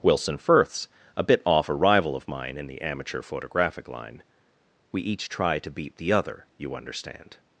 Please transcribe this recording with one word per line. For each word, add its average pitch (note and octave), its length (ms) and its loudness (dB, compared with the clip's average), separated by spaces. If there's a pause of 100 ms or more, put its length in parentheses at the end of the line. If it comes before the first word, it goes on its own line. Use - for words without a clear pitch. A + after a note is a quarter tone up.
Wilson - 340 2
Firth's - 500 2 (280)
a - 80 -2
bit - 220 4
off D#2 240 4
a D#2 40 0
rival E2 420 4
of C2 120 -8
mine C2 300 -8
in D2 100 -10
the C2+ 140 -12
amateur C#2 400 -6
photographic - 680 -2
line A#1+ 360 -14 (680)
we F#2+ 100 -2
each - 280 -4
try E2+ 300 0
to D#2 120 -10
beat D2 260 -10
the E2+ 140 -2
other, F2+ 340 0 (120)
you C2+ 180 -8
understand. - 640 -14 (220)